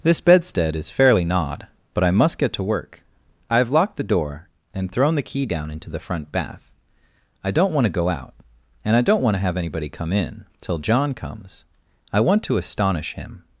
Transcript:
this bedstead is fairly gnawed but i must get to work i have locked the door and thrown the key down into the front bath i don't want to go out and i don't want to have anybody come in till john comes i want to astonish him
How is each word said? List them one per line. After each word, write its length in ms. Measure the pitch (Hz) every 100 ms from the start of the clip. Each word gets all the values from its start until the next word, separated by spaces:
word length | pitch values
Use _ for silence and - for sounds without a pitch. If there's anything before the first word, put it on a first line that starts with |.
this 160 | 160 165
bedstead 560 | - 180 - - 80
is 140 | 78 -
fairly 340 | - 135 104
gnawed 420 | 85 90 73 71 - _ _
but 100 | -
i 60 | 90
must 300 | 95 156 -
get 140 | 127
to 100 | -
work 400 | 98 98 - - _ _ _ _ _
i 60 | 117
have 120 | 120
locked 280 | 147 202 -
the 60 |
door 440 | 104 98 73 73 - _ _
and 180 | 98 92
thrown 220 | 123 143
the 80 | 160
key 240 | - 139
down 240 | 127 82 76
into 220 | 78 -
the 80 | 80
front 320 | - 87 76
bath 400 | 92 73 - _ _ _ _ _ _ _ _
i 80 | 98
don't 220 | 110 185
want 120 | 156
to 60 | 113
go 180 | 85 87
out 240 | 76 - - - _ _ _
and 120 | 107
i 60 | 117
don't 200 | 123 208
want 140 | 127
to 80 | 95
have 140 | 95 90
anybody 320 | 85 80 76
come 220 | - 82
in 340 | 101 69 - - _
till 200 | - 82
john 340 | 76 120 143
comes 520 | 131 78 - 92 - - _ _ _ _
i 80 | 104
want 220 | 123 208
to 140 | - 107
astonish 560 | - - 98 85 73
him 300 | - 73 90 _ _